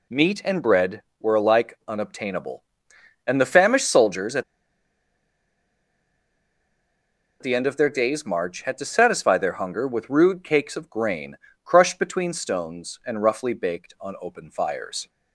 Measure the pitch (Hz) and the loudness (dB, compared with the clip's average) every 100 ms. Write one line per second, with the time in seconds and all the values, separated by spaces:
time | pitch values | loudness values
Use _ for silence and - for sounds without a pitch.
0 | _ 127 165 202 - 185 120 92 92 104 | _ 0 0 0 -4 -2 2 2 2 -6
1 | _ _ 110 107 104 113 120 - - 107 | _ _ 0 2 4 2 0 -12 -10 -8
2 | 101 - 104 92 67 64 _ _ _ _ | -8 -8 -8 -8 -10 -16 _ _ _ _
3 | _ _ - 135 127 180 202 269 - 143 | _ _ -4 0 4 6 6 2 4 4
4 | 110 90 104 135 - _ _ _ _ _ | 4 0 -4 -6 -8 _ _ _ _ _
5 | _ _ _ _ _ _ _ _ _ _ | _ _ _ _ _ _ _ _ _ _
6 | _ _ _ _ _ _ _ _ _ _ | _ _ _ _ _ _ _ _ _ _
7 | _ _ _ _ 131 123 135 131 147 143 | _ _ _ _ -2 0 -2 2 0 2
8 | 123 151 113 85 90 90 - 131 139 - | -2 -2 -4 -4 -4 -6 -10 -8 -2 2
9 | 240 196 - 92 90 - 92 90 135 117 | 4 4 2 2 0 -4 -6 -4 -4 -4
10 | - 143 180 185 - 151 143 - 165 107 | -2 4 4 2 0 0 0 -12 -8 -4
11 | 110 85 71 71 _ _ - 175 180 - | -2 -4 -8 -16 _ _ 4 4 4 0
12 | 190 185 175 165 - 92 82 85 85 - | -4 -4 -6 -6 -4 -4 -6 -12 -14 -14
13 | - 110 107 107 127 104 92 87 _ - | -10 0 0 0 -6 -4 -4 -6 _ -16
14 | 98 95 87 - 80 - 82 67 50 - | -14 -12 -14 -14 -14 -6 -4 -4 -10 -12
15 | - _ _ | -14 _ _